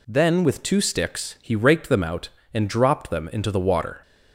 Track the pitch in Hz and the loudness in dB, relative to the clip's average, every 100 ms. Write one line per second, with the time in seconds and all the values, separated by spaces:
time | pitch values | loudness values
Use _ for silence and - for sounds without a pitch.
0 | - 117 165 175 165 - - 101 - - | 0 2 2 4 2 0 -2 0 0 -2
1 | 82 - - - - 110 123 160 - 110 | -4 -6 -12 -14 -6 2 4 2 2 0
2 | 82 85 - _ _ 113 104 113 131 147 | 0 -6 -10 _ _ -4 -2 2 2 2
3 | - 82 82 110 104 95 92 85 - - | -2 -6 -4 -6 -2 0 0 0 -2 -12
4 | _ _ _ | _ _ _